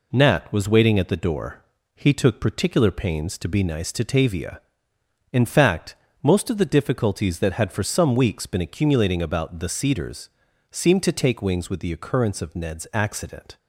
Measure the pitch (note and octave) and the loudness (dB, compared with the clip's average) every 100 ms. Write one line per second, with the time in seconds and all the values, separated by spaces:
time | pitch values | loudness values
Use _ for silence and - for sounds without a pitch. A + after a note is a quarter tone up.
0 | _ A#2+ C#3+ F2 - G#2 G2 A2 A2+ G#2 | _ 2 4 2 -2 -4 4 4 6 2
1 | F2+ F2 F2+ D2 A1+ - _ _ _ _ | 0 -2 -2 -4 -8 -12 _ _ _ _
2 | C#3+ C3+ C3 - A2+ - F3 D#3+ G#2+ - | 0 4 2 2 -4 -2 -2 2 2 2
3 | F#2+ D#2 E2 - F2 G2+ F#2 D#2+ F2 - | -4 -4 -6 -6 -4 -2 -2 -4 -8 -6
4 | A2 C3+ C3 F2+ - - _ _ _ _ | -2 0 0 -2 -8 -14 _ _ _ _
5 | _ _ _ B2+ A#2+ - B2+ D#2+ - - | _ _ _ 0 4 4 4 2 -10 -20
6 | _ _ C3+ G3+ - G#3+ E3+ D3 - B2 | _ _ 2 2 2 -2 2 2 2 -2
7 | A2+ F#2+ G2 E2+ G2 F#2 G#2 - G2 - | -2 0 -2 0 -2 0 -2 -2 -2 2
8 | D#3+ A#2+ B2 - - F#2+ E2+ - D3+ C3+ | 2 4 0 -2 -6 -4 -6 -2 2 2
9 | G2 F2 E2 E2+ D#2+ E2 E2+ - C3+ A2+ | 2 0 -2 -4 -6 -8 -8 -4 -2 -2
10 | C2 - - _ _ _ _ - E3+ F#3+ | -4 -10 -18 _ _ _ _ 0 2 4
11 | F3+ - C3+ A#2 G2 F2+ F2 F2 F2+ E2 | 2 0 0 0 -2 -2 -2 -6 -6 -8
12 | - C3 A2+ - D#2+ F2 E2 D#2+ - A2 | -4 0 0 -2 -8 -6 -8 -10 -6 -4
13 | G#2 - D#2 D2+ - - | -2 -6 -12 -14 -20 -20